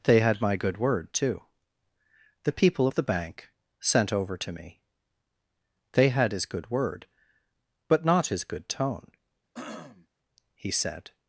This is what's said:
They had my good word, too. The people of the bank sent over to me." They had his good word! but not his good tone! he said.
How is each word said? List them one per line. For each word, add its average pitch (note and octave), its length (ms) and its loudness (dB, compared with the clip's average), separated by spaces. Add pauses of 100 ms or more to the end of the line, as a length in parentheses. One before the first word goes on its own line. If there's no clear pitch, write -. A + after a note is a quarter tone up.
They A#2 160 6
had A2 220 2
my G2+ 140 2
good F#2+ 220 -4
word, A2+ 360 -2
too. B2+ 300 -2 (1000)
The D3+ 80 0
people F3 360 4
of C3 100 0
the D3 80 0
bank F2 460 -6 (320)
sent A2 320 2
over F#2+ 240 -2
to - 160 -10
me." E2 280 -16 (1120)
They C3 160 4
had B2 220 0
his G2 140 -4
good F2+ 260 -8
word! A#2+ 360 -4 (840)
but D#3 160 4
not E3+ 220 2
his F#2+ 180 -2
good - 240 -10
tone! C3+ 420 -6 (1400)
he - 160 -6
said. - 400 -4 (180)